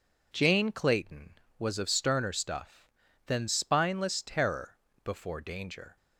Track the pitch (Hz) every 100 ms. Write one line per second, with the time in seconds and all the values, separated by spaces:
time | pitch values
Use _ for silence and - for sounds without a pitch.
0 | _ _ _ - 147 196 220 - 143 113
1 | - 76 78 - _ _ 113 101 98 -
2 | 131 135 110 - - 76 - - _ _
3 | _ _ - 120 113 - - 151 170 190
4 | 190 - - - 120 71 67 _ _ _
5 | - 98 95 78 78 90 95 87 - _
6 | _